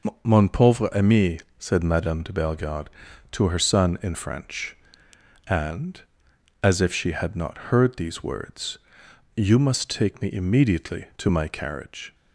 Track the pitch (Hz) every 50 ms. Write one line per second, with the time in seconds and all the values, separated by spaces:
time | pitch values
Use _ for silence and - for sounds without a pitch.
0 | _ 107 - _ _ 117 110 107 101 95 - - 123 120 117 117 110 - - 101
1 | 101 104 113 110 98 87 82 78 - _ _ _ - - 101 87 85 82 82 82
2 | 82 85 80 82 82 - 95 98 80 80 80 78 80 76 76 76 76 - _ -
3 | - - - - _ - - - 107 87 85 85 - - - 101 92 90 87 -
4 | - 95 82 - - - - 73 - - - - - - - _ _ _ - _
5 | _ _ - _ _ _ _ _ _ - 101 80 76 78 82 104 156 180 185 -
6 | - _ _ _ _ _ _ _ _ _ _ _ - 98 92 87 95 87 - -
7 | - 90 80 - - 82 - 85 82 - - - - - 120 120 127 127 123 -
8 | 82 82 82 - - - 64 50 - - _ - - - - - _ _ _ -
9 | - - - _ _ _ _ - 104 95 110 127 143 135 127 - - - - -
10 | 110 98 - - - - - 101 90 90 107 135 143 113 90 80 - - - -
11 | - - _ - - 101 87 80 78 80 - - - 73 76 65 - - - -
12 | - - _ _ _ _